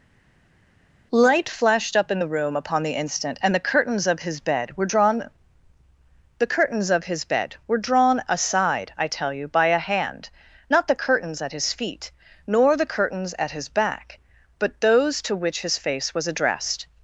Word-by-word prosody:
Light 255 +8 +5
flashed 225 -1 +1
up 205 -1 +3
in 190 - -1
the 175 -2 -1
room 150 -2 -2
upon 155 +2 -2
the 155 -1 -3
instant, 150 -1 -4
and 190 0 +2
the 185 - +2
curtains 240 -9 +1
of 175 -2 +2
his 165 -4 -7
bed 120 +2 -3
were 195 0 -1
drawn. 215 +3 +2 1.1
The 235 - +2
curtains 235 - 0
of 175 -2 +2
his 175 -4 -4
bed - - -2
were 230 - +1
drawn 255 +2 +3
aside, 185 0 +1
I 160 - -1
tell 140 -2 -3
you, 140 +1 -8
by 165 +2 +3
a 170 +1 +4
hand. 195 +2 -3 0.4
Not 335 +3 +4
the 285 -4 +2
curtains 170 - -1
at 145 - -6
his 150 -2 -1
feet, 235 - -8 0.4
nor 245 +8 +5
the 320 0 0
curtains 185 - -3
at 150 - -3
his 145 -3 -8
back, 215 0 -2 0.4
but 205 - -3
those 250 +7 +4
to 205 - -1
which 170 -2 -3
his 175 -3 0
face 135 +3 -3
was 165 0 -2
addressed. 165 -3 -1
190 Hz, 180 wpm, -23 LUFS, 160-230 Hz, 1.1 s, Light